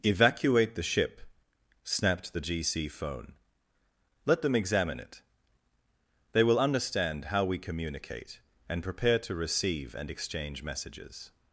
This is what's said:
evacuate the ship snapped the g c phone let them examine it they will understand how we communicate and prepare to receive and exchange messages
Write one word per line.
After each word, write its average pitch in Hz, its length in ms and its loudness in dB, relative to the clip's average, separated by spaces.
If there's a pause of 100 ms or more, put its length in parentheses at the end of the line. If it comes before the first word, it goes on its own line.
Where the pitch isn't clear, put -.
evacuate 113 680 4
the 85 100 -4
ship - 380 0 (640)
snapped - 500 0
the 85 80 -2
g 82 220 -2
c 78 240 -2
phone 69 480 -8 (880)
let 165 160 4
them 135 160 0
examine 92 420 2
it - 220 -16 (1120)
they 113 100 6
will 117 160 6
understand 98 720 0
how 98 180 0
we 92 140 0
communicate 78 800 -8 (280)
and 85 160 -2
prepare 117 340 2
to 101 160 -4
receive 80 640 -2
and 73 120 -6
exchange 73 540 -8
messages - 680 -12 (200)